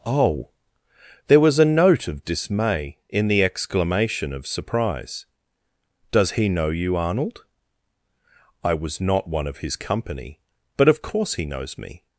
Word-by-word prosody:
"Oh!" 120 - +1 0.8
There 145 +1 +9
was 155 -1 +5
a 155 - +9
note 160 0 +5
of 70 -1 -8
dismay 85 -3 -3
in 105 +2 0
the 100 -1 +4
exclamation 90 -3 -1
of 70 0 -10
surprise. 115 -6 -4 0.8
"Does - - +3
he 110 -2 +1
know 80 -4 -1
you, 90 +3 -2
Arnold?" 85 0 -3 1.2
"I 85 - +1
was 80 +1 -5
not 95 0 0
one 80 -3 -4
of 70 - -8
his - - -4
company, 75 - -6 0.4
but 140 +2 +7
of 155 0 +4
course 215 -2 -3
he 85 - -4
knows 65 -2 -8
me." - - -14
95 Hz, 150 wpm, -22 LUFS, 80-115 Hz, 1.2 s, There